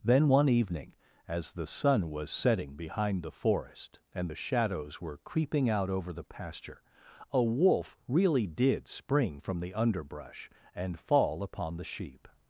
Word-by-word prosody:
Then 130 Hz, +6 st, +6 dB
one 140 Hz, +2 st, +7 dB
evening 105 Hz, -, +1 dB, 0.3 s
as 85 Hz, -1 st, -4 dB
the -, -, -5 dB
sun 125 Hz, -, +2 dB
was 75 Hz, 0 st, -5 dB
setting 70 Hz, -1 st, +1 dB
behind 95 Hz, +4 st, -2 dB
the 80 Hz, -, -8 dB
forest -, -, -2 dB, 0.2 s
and 90 Hz, -2 st, -3 dB
the 75 Hz, -, -7 dB
shadows 100 Hz, -, -1 dB
were 80 Hz, -4 st, -8 dB
creeping 145 Hz, -, 0 dB
out 100 Hz, -3 st, +1 dB
over 95 Hz, -2 st, -3 dB
the -, -, -10 dB
pasture, -, -, -11 dB, 0.5 s
a 130 Hz, -3 st, +4 dB
Wolf 125 Hz, +11 st, +3 dB
really 150 Hz, -, +4 dB
did 125 Hz, +11 st, +1 dB
spring 130 Hz, -, 0 dB
from 85 Hz, +3 st, -4 dB
the 90 Hz, +1 st, -6 dB
underbrush 105 Hz, -9 st, -3 dB, 0.2 s
and 90 Hz, -2 st, -5 dB
fall 75 Hz, +5 st, +3 dB
upon 90 Hz, -4 st, -5 dB
the 90 Hz, -, -7 dB
Sheep. 70 Hz, -10 st, -9 dB
95 Hz, 160 wpm, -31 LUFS, 80-125 Hz, 0.5 s, one